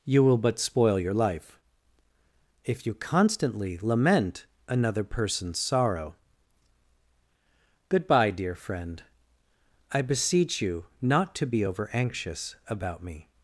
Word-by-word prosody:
You 135 0 +5
will 130 -2 +7
but 115 0 0
spoil 115 -4 +3
your 90 +1 -2
life 105 -8 -2 1.0
if - - -5
you 115 - -2
constantly 135 - +1
lament 110 -5 +2 0.2
another 115 -4 0
person's 100 -5 -3
sorrow. 115 - 0 1.7
Goodbye, 170 - +4
dear 95 -3 -5
friend. 85 -2 -9 0.9
I 135 - +2
beseech 145 +6 +2
you 85 -5 -4 0.2
not 145 +9 +2
to 150 - -1
be 115 -6 0
over 100 +2 -4
anxious 120 0 -4
about 90 -6 -6
me. 80 -3 -14
110 Hz, 115 wpm, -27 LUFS, 95-130 Hz, 1.7 s, will